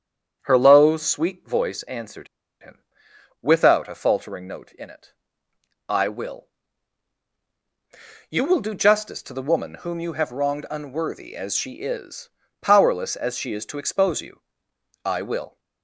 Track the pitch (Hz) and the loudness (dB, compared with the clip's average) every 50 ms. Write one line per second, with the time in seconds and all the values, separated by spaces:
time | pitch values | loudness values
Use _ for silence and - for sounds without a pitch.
0 | _ _ _ _ _ _ _ _ _ - 135 123 127 135 143 147 147 156 160 156 | _ _ _ _ _ _ _ _ _ 2 4 6 8 10 10 10 10 6 4 0
1 | - - - - 156 190 180 _ _ 120 120 110 87 90 95 - - - 127 117 | -4 -6 -2 -2 -2 -2 -2 _ _ -2 0 0 0 0 -4 -8 -12 -10 -10 -10
2 | 113 - - 82 71 - _ _ _ _ _ _ - - - _ _ _ _ _ | -10 -12 -14 -18 -20 -20 _ _ _ _ _ _ -20 -20 -20 _ _ _ _ _
3 | _ _ _ - _ _ _ _ - 135 160 160 - 147 117 85 73 - 87 - | _ _ _ -20 _ _ _ _ 2 2 4 6 6 6 6 4 0 -8 -14 -2
4 | - 127 107 98 - 107 101 92 92 92 90 78 - _ _ - 113 90 76 - | 0 2 2 2 -2 -8 -10 -10 -10 -10 -12 -12 -12 _ _ -18 -16 -16 -16 -20
5 | _ _ _ _ _ _ _ _ _ _ _ _ _ _ _ _ _ - 104 98 | _ _ _ _ _ _ _ _ _ _ _ _ _ _ _ _ _ -4 -2 0
6 | 98 104 104 113 113 82 67 - _ _ _ _ _ _ _ _ _ _ _ _ | 0 -2 -4 -6 -8 -10 -10 -12 _ _ _ _ _ _ _ _ _ _ _ _
7 | _ _ _ _ _ _ _ _ _ _ _ _ _ _ _ _ _ _ - - | _ _ _ _ _ _ _ _ _ _ _ _ _ _ _ _ _ _ -20 -20
8 | - - - - _ _ 156 165 262 349 359 269 196 220 208 - - 202 214 208 | -20 -20 -20 -20 _ _ -4 -4 0 2 0 0 0 -6 -6 2 2 2 2 2
9 | - - 85 - - - 127 131 131 143 165 131 87 80 80 - - 170 170 170 | -2 -12 -14 -14 -14 -10 -10 -8 -2 -2 -2 -2 -2 -8 -12 -10 -10 -8 -6 -6
10 | 170 170 147 147 156 - 123 135 143 143 143 147 143 - 151 151 147 135 123 156 | -6 -8 -4 -4 -6 -4 -2 -2 -2 -2 -2 -4 -8 -8 -10 -10 -10 -8 -6 -6
11 | 165 147 98 - 64 58 50 78 95 101 95 - - 131 127 - 127 139 120 101 | -4 -4 -6 -10 -14 -14 -10 -10 -8 -6 -6 -6 -6 -8 -10 -8 -6 -6 -6 -6
12 | 57 50 - - - _ _ _ _ _ _ _ - - 202 208 175 131 98 90 | -8 -14 -18 -18 -18 _ _ _ _ _ _ _ 2 4 6 6 6 4 2 -2
13 | 92 - - - - 123 - - - 131 107 104 - - - 143 139 - - - | -4 -6 -6 -4 -6 -6 -6 -6 -8 -6 -6 -8 -8 -8 -10 -8 -8 -4 0 0
14 | - 190 156 - - 64 - _ _ _ _ _ _ _ _ _ _ _ _ _ | 0 0 0 -6 -10 -12 -20 _ _ _ _ _ _ _ _ _ _ _ _ _
15 | _ 98 92 90 101 113 120 90 71 - _ _ _ _ _ _ | _ -4 -4 -4 -4 -4 -4 -4 -6 -8 _ _ _ _ _ _